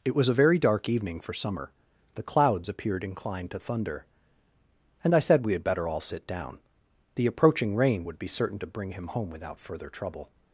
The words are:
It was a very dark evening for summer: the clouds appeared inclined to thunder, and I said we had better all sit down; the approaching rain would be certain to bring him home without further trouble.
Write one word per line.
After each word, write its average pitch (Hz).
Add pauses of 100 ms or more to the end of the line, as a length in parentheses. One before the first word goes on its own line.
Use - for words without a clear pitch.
It 127
was 135
a 127
very 147
dark 110
evening 101
for -
summer: 87 (440)
the 110
clouds 110
appeared 98
inclined 92
to 98
thunder, 98 (960)
and 170
I 160
said 143
we 107
had 85
better 87
all 78
sit -
down; 80 (560)
the 120
approaching 117
rain 113
would 82
be 95
certain 101
to 98
bring 95
him 90
home 101
without 78
further 80
trouble. 78 (240)